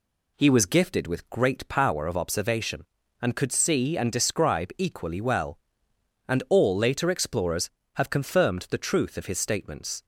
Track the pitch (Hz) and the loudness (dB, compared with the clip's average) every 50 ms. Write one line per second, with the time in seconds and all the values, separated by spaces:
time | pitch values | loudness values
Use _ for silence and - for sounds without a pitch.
0 | _ _ _ _ _ _ _ _ 143 143 131 120 98 - - 165 180 - - 98 | _ _ _ _ _ _ _ _ 4 6 6 6 4 4 2 2 2 2 -2 -2
1 | 76 80 85 80 - _ - 113 123 131 131 - - _ - 143 139 123 80 76 | -2 -2 -6 -6 -8 _ -2 0 0 0 0 -4 -10 _ 0 0 2 2 0 0
2 | 76 85 87 87 82 - - - 98 117 117 113 104 - - 80 80 _ _ _ | -2 -2 -2 -2 -2 -2 -4 -2 0 0 -2 -2 -4 -6 -8 -10 -14 _ _ _
3 | _ _ _ _ - 123 120 - 143 123 - - - - 160 127 123 143 170 - | _ _ _ _ -4 -4 0 0 -2 -2 0 0 2 2 2 2 2 0 -2 -2
4 | 117 117 104 123 - - - - 165 139 98 82 87 - - - 190 170 _ - | -2 -2 0 0 -2 -2 0 2 2 2 2 0 -2 -6 -4 -4 -4 -4 _ -6
5 | - 82 82 92 110 127 120 95 78 71 - _ _ _ _ _ _ _ _ _ | -8 -6 -6 -4 -2 0 0 0 -2 -4 -8 _ _ _ _ _ _ _ _ _
6 | _ _ _ _ _ - 127 131 - _ 190 196 156 104 92 98 110 123 139 - | _ _ _ _ _ -2 -2 -2 0 _ 4 4 6 4 4 2 2 0 0 0
7 | 170 175 185 - - - - 113 90 85 82 87 - - _ _ _ _ _ - | -2 -2 0 -2 -4 -4 -2 -2 0 0 0 -2 -2 -6 _ _ _ _ _ -4
8 | 135 - - 143 131 - - 185 170 120 90 90 - - - 117 - - - 143 | -4 -2 -2 -4 -4 2 2 4 4 4 2 -2 -4 -6 -6 -6 -2 0 0 0
9 | 113 - - - - - 92 - - - 110 98 - - 78 67 - - - - | 0 0 -4 -8 -6 -6 -6 -4 -2 -2 -2 -4 -4 -10 -14 -10 -8 -10 -10 -10
10 | _ | _